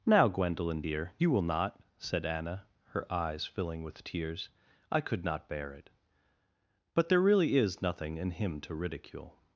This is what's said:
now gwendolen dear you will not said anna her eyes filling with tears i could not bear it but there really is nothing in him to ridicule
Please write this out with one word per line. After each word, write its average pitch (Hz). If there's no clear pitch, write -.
now 196
gwendolen 87
dear 78
you 170
will 104
not 85
said 85
anna 82
her -
eyes 80
filling 82
with -
tears 82
i 156
could 92
not 78
bear 73
it 71
but 165
there 180
really 185
is 101
nothing 80
in 90
him 82
to 82
ridicule 73